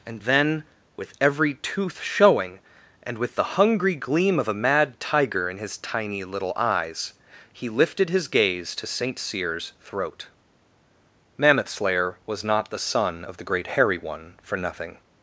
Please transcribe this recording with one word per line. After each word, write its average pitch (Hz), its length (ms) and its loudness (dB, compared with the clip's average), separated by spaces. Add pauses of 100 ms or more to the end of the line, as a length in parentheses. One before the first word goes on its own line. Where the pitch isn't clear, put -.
And 113 180 -12
then, 147 400 2 (320)
with - 260 -10
every 143 340 2
tooth - 460 -6
showing, 101 580 4 (440)
and 120 140 -8
with 113 180 -4
the - 200 -2
hungry 196 400 4
gleam 160 440 2
of 113 80 0
a 107 60 0
mad 131 460 2
tiger 101 500 0
in 92 80 -8
his 104 200 -8
tiny 104 460 -6
little 95 320 -4
eyes, 90 580 -2 (380)
he - 180 -8
lifted 160 400 2
his 170 180 -2
gaze 92 480 0
to - 120 -8
Saint - 320 -6
Cyr's 85 640 -6
throat. - 480 -8 (1080)
Mammoth 143 320 4
Slayer 90 560 0
was 107 180 -6
not 107 260 0
the 104 100 -8
son 87 460 -2
of 90 140 -12
the 90 80 -12
Great 90 240 -2
Hairy 107 280 4
One 80 460 -10
for - 140 -4
nothing. 85 420 -6 (240)